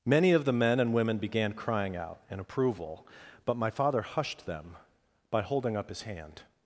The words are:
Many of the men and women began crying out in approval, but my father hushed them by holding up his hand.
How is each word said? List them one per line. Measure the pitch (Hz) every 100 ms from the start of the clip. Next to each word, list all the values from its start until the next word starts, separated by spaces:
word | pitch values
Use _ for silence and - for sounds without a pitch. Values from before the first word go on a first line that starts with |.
Many | 120 147 185
of | 170
the | 139
men | 120 117 123
and | 120
women | 117 113 110
began | 104 110 107
crying | 107 - 110 98
out | 90 82 82 _
in | 98
approval, | 92 - 131 92 80 80 - - - -
but | -
my | 120 110
father | - 143 127
hushed | - - 143 -
them | - 80 82 82 _ _ _ _ _
by | 110
holding | 101 139 123 107
up | 98
his | 95
hand. | 110 90 78 - - _